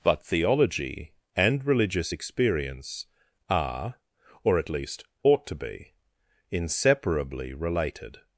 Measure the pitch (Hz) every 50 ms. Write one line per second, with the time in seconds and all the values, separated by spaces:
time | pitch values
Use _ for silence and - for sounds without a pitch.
0 | _ 87 80 - - - 95 85 82 98 131 147 147 87 - - 69 65 - -
1 | 76 - _ _ _ _ _ - 90 110 135 139 131 143 139 120 110 95 92 90
2 | 82 - 90 - - - _ - 127 113 90 76 71 67 67 65 65 - - -
3 | - _ _ _ _ _ _ _ _ _ 92 87 76 67 62 64 76 120 - _
4 | _ _ _ _ _ - - - _ 113 92 85 76 - 82 71 69 - - -
5 | - _ _ _ - 143 147 139 _ - 92 67 65 57 50 50 - _ _ _
6 | _ _ _ _ _ _ _ _ _ _ - 87 85 82 - - - 131 143 143
7 | - 95 80 73 69 65 67 65 65 65 65 71 80 85 85 85 80 73 - -
8 | - 55 - - _ _ _